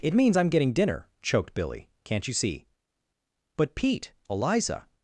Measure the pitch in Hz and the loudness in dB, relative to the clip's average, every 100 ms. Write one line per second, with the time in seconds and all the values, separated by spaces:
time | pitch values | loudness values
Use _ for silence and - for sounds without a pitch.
0 | 147 208 262 185 175 156 135 120 190 80 | 2 4 4 4 4 2 2 2 0 -2
1 | - _ - 113 - - 78 58 - _ | -10 _ 0 0 0 -4 -4 -6 -14 _
2 | - 107 - 120 110 85 _ _ _ _ | -6 -4 -4 -4 -4 -4 _ _ _ _
3 | _ _ _ _ _ - 151 - 269 233 | _ _ _ _ _ -4 -4 -2 -2 -2
4 | - _ - 98 131 226 - - _ _ | -8 _ -8 -4 0 -2 -2 -8 _ _